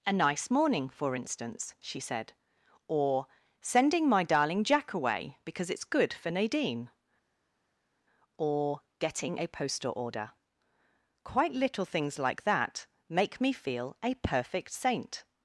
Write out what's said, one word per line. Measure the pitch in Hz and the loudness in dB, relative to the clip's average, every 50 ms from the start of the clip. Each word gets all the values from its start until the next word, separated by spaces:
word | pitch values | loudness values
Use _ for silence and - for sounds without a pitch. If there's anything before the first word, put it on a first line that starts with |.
| _ | _
"A | 202 196 | 2 4
nice | 190 160 143 143 - - - | 4 4 4 4 0 -2 0
morning, | 247 277 320 311 240 151 131 131 | 2 2 4 4 2 0 -2 -4
for | - - 151 139 127 | -6 -2 -2 -2 -2
instance," | 127 123 - - - 117 117 - - - - - _ | -2 -4 -8 -8 -8 -8 -8 -8 -10 -12 -12 -12 _
she | - - - 139 | -14 -10 -10 -10
said, | - - 127 113 110 - - _ _ _ _ _ _ _ _ _ _ | -6 -4 -6 -6 -6 -8 -16 _ _ _ _ _ _ _ _ _ _
"or | - 160 151 143 139 135 131 135 _ _ _ _ _ _ _ | -2 0 2 2 4 2 0 -2 _ _ _ _ _ _ _
sending | - - - 247 262 294 320 339 - | -10 2 4 4 6 6 4 2 4
my | 285 220 190 175 | 4 4 4 4
darling | - 165 147 147 151 170 202 214 | 4 4 4 6 4 2 0 2
Jack | - - - - - - | 4 2 2 2 -2 -4
away | 180 135 120 107 90 - - - _ | -2 0 0 0 -2 -4 -10 -14 _
because | _ 165 - - 180 170 | _ -12 -6 -6 -4 -4
it's | - - - | -4 -6 -4
good | _ - 294 160 - | _ 2 2 2 2
for | - - - 170 | 0 -6 -6 -4
Nadine, | 170 185 214 226 - 302 277 165 120 117 120 - _ _ _ _ _ _ _ _ _ _ _ _ _ _ _ _ _ _ _ _ _ _ _ _ _ _ _ _ _ | 0 0 0 0 0 0 0 -2 -4 -4 -8 -12 _ _ _ _ _ _ _ _ _ _ _ _ _ _ _ _ _ _ _ _ _ _ _ _ _ _ _ _ _
or | - 160 151 147 147 147 147 143 - _ _ _ _ | -2 0 0 2 2 0 0 -2 -4 _ _ _ _
getting | 170 156 - - - 165 175 | -4 -2 -2 -4 -4 -4 -4
a | - 170 | -4 -4
postal | - - - 143 135 - - - 127 - | -6 -4 -6 -4 -4 -4 -4 -4 -4 -4
order. | - 123 117 110 113 107 107 _ _ _ _ _ _ _ _ _ _ _ _ _ _ _ _ _ _ _ | -2 -6 -4 -4 -6 -8 -8 _ _ _ _ _ _ _ _ _ _ _ _ _ _ _ _ _ _ _
Quite | - - 269 320 339 240 | -2 0 0 0 2 0
little | 262 269 254 - - 185 | 0 -2 0 0 -2 -4
things | - - 170 147 143 - | -2 0 -2 -2 -2 -2
like | - 135 127 - - - | -2 -2 -2 -2 0 0
that | 208 202 139 120 - _ - - _ _ _ _ | 0 2 2 0 -2 _ -12 -16 _ _ _ _
make | _ 165 180 202 196 - - | _ 0 2 2 0 0 -2
me | 254 269 254 | 0 0 0
feel | - - 143 123 120 123 131 - _ | -2 -4 -4 -4 -4 -4 -6 -8 _
a | - 240 254 | -4 -4 -4
perfect | _ - - - 127 123 - - 185 - - | _ -2 0 0 0 0 0 -6 -6 -6 -6
saint. | - - - 254 240 151 - - - - - _ _ _ | -12 -2 0 0 0 0 -4 -8 -12 -14 -14 _ _ _